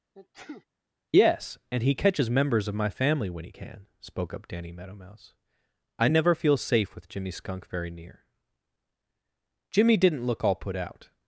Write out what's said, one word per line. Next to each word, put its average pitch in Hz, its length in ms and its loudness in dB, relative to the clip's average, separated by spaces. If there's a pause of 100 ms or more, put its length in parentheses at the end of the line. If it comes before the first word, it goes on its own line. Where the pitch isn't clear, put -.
(1120)
"Yes, - 460 2 (140)
and 123 120 -2
he 131 120 2
catches 170 340 2
members 120 400 0
of 101 60 -6
my 104 160 0
family 131 400 -2
when 82 140 -8
he - 80 -16
can," - 380 -14 (120)
spoke - 340 -8
up 101 140 -14
Danny 87 240 -10
Meadow 92 240 -14
Mouse. 95 400 -20 (640)
"I 117 80 4
never 160 260 4
feel 147 240 4
safe - 380 0
with - 120 -16
Jimmy 95 240 -6
Skunk - 360 -10
very 85 220 -6
near." 85 360 -16 (1400)
Jimmy 226 280 4
didn't 160 280 2
look 147 180 -2
all 98 120 2
put 95 200 -6
out. - 340 -8 (180)